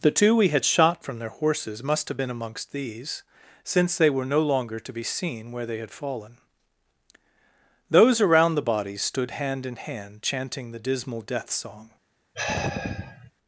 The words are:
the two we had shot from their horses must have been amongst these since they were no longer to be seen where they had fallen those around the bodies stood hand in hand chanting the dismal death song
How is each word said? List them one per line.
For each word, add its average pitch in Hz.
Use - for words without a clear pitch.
the 151
two 214
we 220
had 147
shot 170
from 120
their 113
horses 120
must 147
have 131
been 127
amongst 117
these 131
since 180
they 156
were 135
no 139
longer 127
to -
be 113
seen 120
where 120
they 113
had 110
fallen 120
those 220
around 165
the 135
bodies 101
stood 127
hand 135
in 123
hand 107
chanting 131
the 113
dismal 120
death 120
song 110